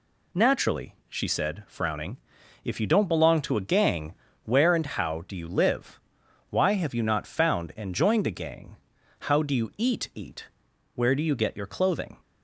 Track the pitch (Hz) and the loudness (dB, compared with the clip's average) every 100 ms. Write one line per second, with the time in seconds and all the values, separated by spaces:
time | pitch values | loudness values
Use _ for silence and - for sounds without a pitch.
0 | _ _ _ 170 240 269 - 73 65 _ | _ _ _ 2 2 4 2 0 -4 _
1 | _ - 90 - 78 78 - - 85 76 | _ -6 -4 -2 -2 -4 -14 -4 -4 -2
2 | 80 127 _ _ - - - - 104 170 | -6 -10 _ _ -20 -10 -8 -4 2 2
3 | 175 165 160 165 - 117 98 190 180 85 | 2 4 4 4 2 -2 2 2 2 0
4 | 78 - _ _ - 131 165 165 147 - | -6 -12 _ _ 0 2 4 2 -2 -4
5 | 82 80 87 92 82 104 180 73 - - | -2 -4 -6 -8 -2 0 2 0 -8 -20
6 | _ _ _ _ _ 104 160 208 156 117 | _ _ _ _ _ 0 2 2 -2 0
7 | 110 107 - - 165 98 82 - 101 90 | 0 0 -2 0 0 0 -4 -8 -6 2
8 | 180 226 135 90 78 52 50 - _ _ | 2 2 0 -4 -8 -10 -16 -20 _ _
9 | _ _ - 147 147 131 110 - 247 233 | _ _ 0 0 2 0 -2 -2 -2 -2
10 | - - 80 - - _ _ _ _ - | -6 -10 -12 -14 -20 _ _ _ _ 0
11 | 120 135 160 127 107 - 101 - 185 135 | 2 2 0 0 0 -2 -10 0 0 0
12 | 62 - _ _ | -6 -12 _ _